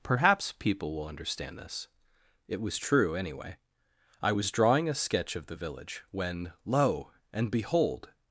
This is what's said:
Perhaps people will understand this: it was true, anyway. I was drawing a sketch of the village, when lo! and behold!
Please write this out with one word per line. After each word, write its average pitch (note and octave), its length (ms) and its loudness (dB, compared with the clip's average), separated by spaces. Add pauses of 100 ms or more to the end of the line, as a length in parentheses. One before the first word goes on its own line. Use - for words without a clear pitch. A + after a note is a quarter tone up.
Perhaps E3 500 2
people D#2 420 0
will D2+ 120 -4
understand - 500 -8
this: - 300 -12 (600)
it C#3+ 120 -4
was G#2+ 180 -2
true, F#2+ 380 2
anyway. D#2+ 420 -8 (640)
I G#2 100 2
was G#2 200 0
drawing C3+ 380 4
a D3 60 -2
sketch - 400 0
of D#2+ 120 -6
the E2+ 80 -8
village, D#2 560 -10
when F2+ 420 -4 (120)
lo! A#2+ 460 2 (220)
and A2 180 -2
behold! A2+ 600 0 (200)